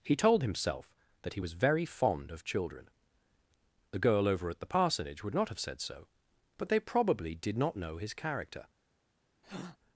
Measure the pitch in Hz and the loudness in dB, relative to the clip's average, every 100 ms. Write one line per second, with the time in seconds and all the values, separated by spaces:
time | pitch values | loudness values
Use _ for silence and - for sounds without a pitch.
0 | - 202 214 226 123 - - 65 - _ | 2 4 6 6 2 0 -2 -4 -10 _
1 | _ _ 90 101 90 82 131 156 170 - | _ _ -8 -4 -6 2 4 4 0 2
2 | 120 78 69 82 - 104 85 67 - _ | 2 2 -6 -10 -4 -2 -2 -6 -18 _
3 | _ _ _ _ _ _ _ _ _ 101 | _ _ _ _ _ _ _ _ _ 2
4 | 117 104 101 92 87 85 - 180 180 - | 4 6 4 2 -2 -6 -2 2 2 0
5 | 73 73 101 156 220 - - 67 - 69 | -4 -6 -4 -2 -2 -4 -8 -8 -10 -12
6 | - _ _ _ _ - - 214 - 240 | -16 _ _ _ _ -10 0 0 2 2
7 | 214 110 82 82 104 107 147 104 82 101 | 2 2 -2 -4 -2 0 0 0 -6 -6
8 | 107 - 156 131 73 - - _ _ _ | -8 -6 -6 -6 -8 -14 -16 _ _ _
9 | _ _ _ _ - 185 175 - _ | _ _ _ _ -14 -12 -12 -16 _